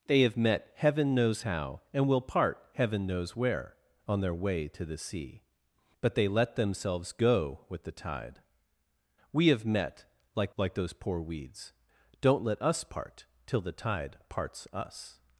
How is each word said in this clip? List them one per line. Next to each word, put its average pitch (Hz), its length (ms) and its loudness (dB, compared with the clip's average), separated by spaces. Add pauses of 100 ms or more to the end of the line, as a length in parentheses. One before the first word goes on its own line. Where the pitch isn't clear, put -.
They 139 140 6
have 120 160 4
met 113 380 2
heaven 147 380 2
knows 117 300 2
how, 78 400 -4 (100)
and 139 160 0
will 131 140 4
part - 520 -2
heaven 104 320 0
knows 90 300 -2
where, 117 420 -4 (300)
on 101 140 0
their 90 120 0
way 87 360 -2
to - 160 -8
the 78 120 -6
sea; 69 460 -10 (580)
but 120 140 0
they 104 120 2
let 110 280 0
themselves 95 560 -2
go 101 560 2
with 87 160 -10
the 80 80 -10
tide. 64 500 -10 (880)
We 165 160 4
have 113 180 4
met 104 400 0 (300)
like 101 220 0
like 95 200 0
those 90 180 -2
poor 90 280 -4
weeds. 78 520 -10 (480)
Don't 131 220 6
let 107 180 0
us 156 220 0
part - 420 -12 (220)
till 117 140 0
the 87 100 -6
tide 85 480 -6 (100)
parts - 420 -8
us.' - 500 -10 (180)